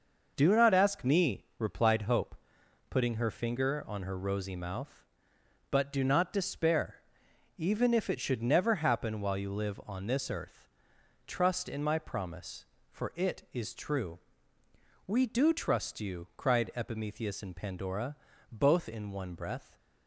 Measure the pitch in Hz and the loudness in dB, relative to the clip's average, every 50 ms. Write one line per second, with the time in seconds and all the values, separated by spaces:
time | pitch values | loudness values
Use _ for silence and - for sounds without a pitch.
0 | _ _ _ _ _ _ _ - 139 175 214 226 233 226 185 185 196 196 - - | _ _ _ _ _ _ _ 4 4 6 8 8 6 8 8 6 6 4 2 0
1 | - 127 147 175 180 139 98 85 _ _ _ _ 117 101 - - 117 110 110 107 | 2 4 4 4 4 2 0 -4 _ _ _ _ -4 -4 0 2 4 4 4 4
2 | 104 101 123 107 98 - - - _ _ _ _ _ _ _ _ _ _ - 135 | 2 2 2 2 0 -2 -10 -20 _ _ _ _ _ _ _ _ _ _ -2 0
3 | 120 120 113 110 120 113 - - - 117 120 127 131 131 147 147 - - 104 98 | 0 0 -2 -2 -2 -4 -2 -2 -4 -4 -2 0 -2 -2 -2 -4 -6 -6 -6 -6
4 | 92 92 95 92 92 98 98 98 92 95 92 90 87 87 92 110 139 - - - | -4 -4 -4 -2 0 0 0 0 -2 -4 -6 -6 -6 -4 -6 -6 -8 -10 -14 -20
5 | _ _ _ _ _ _ _ _ _ _ _ _ _ _ - 139 139 143 143 139 | _ _ _ _ _ _ _ _ _ _ _ _ _ _ 0 0 0 0 -2 0
6 | 131 135 139 160 180 - - 202 175 - - - - 160 170 143 101 - - - | 2 4 4 2 2 0 -2 -4 -4 -4 -4 0 2 2 2 2 0 -2 -8 -20
7 | _ _ _ _ _ _ _ _ _ _ _ - 165 185 214 208 240 247 233 226 | _ _ _ _ _ _ _ _ _ _ _ -4 -2 0 2 2 2 4 4 2
8 | - - - 127 - - 131 110 117 120 143 175 185 226 220 160 156 143 120 - | 2 0 -4 -4 0 -2 -2 0 2 4 4 4 4 2 0 2 2 2 2 2
9 | - 113 110 107 101 98 98 98 101 98 98 104 107 104 98 - - - 98 92 | 0 -4 -4 -2 -2 0 0 0 -2 -2 -2 -2 -2 -2 -4 -6 -10 -10 -8 -6
10 | 95 107 127 139 - - 110 85 80 - - - - _ _ _ _ _ _ _ | -2 -2 -2 -2 -2 -4 -6 -6 -6 -10 -16 -20 -20 _ _ _ _ _ _ _
11 | _ _ _ _ _ - - - 180 185 180 - - - - 143 147 151 156 160 | _ _ _ _ _ -14 -2 2 2 2 2 0 -6 -6 -6 -4 -2 -2 -2 -2
12 | - - - 110 92 87 85 85 - - - - - _ _ _ _ _ _ - | -4 -4 -6 -4 -4 -4 -8 -10 -12 -14 -16 -16 -18 _ _ _ _ _ _ -6
13 | 123 - _ 170 180 185 - - - _ - 123 110 - - - - - 147 135 | -6 -6 _ -2 -4 -4 -4 -6 -14 _ -6 -6 -6 -6 -8 -12 -6 -2 -2 -2
14 | 104 85 82 - _ _ _ _ _ _ _ _ _ _ _ _ _ _ _ _ | -2 -4 -6 -12 _ _ _ _ _ _ _ _ _ _ _ _ _ _ _ _
15 | _ - 202 247 262 226 - 226 277 320 330 - - - 127 107 - - - - | _ -2 0 0 0 2 2 4 4 4 2 2 0 0 0 0 0 -6 -8 -6
16 | 107 98 92 87 85 _ _ - - 135 123 120 117 113 - 123 117 - 113 110 | -4 -4 -4 -4 -8 _ _ -4 0 2 2 2 2 0 -4 -8 -6 -4 -4 -4
17 | 110 104 - - 113 104 98 - - 92 90 - - 98 95 87 98 92 92 101 | -4 -6 -6 -4 -4 -4 -4 -6 -8 -8 -8 -6 -6 -6 -6 -4 -4 -4 -2 -4
18 | 117 139 147 _ _ _ - - - _ 120 104 139 143 165 175 - - 113 110 | -4 -6 -8 _ _ _ -20 -20 -20 _ -4 2 4 4 4 4 0 -6 -8 -8
19 | 104 101 98 98 95 90 90 85 87 87 113 135 - - - _ _ _ _ _ | -6 -6 -6 -6 -6 -6 -6 -6 -6 -6 -6 -8 -10 -18 -20 _ _ _ _ _
20 | _ | _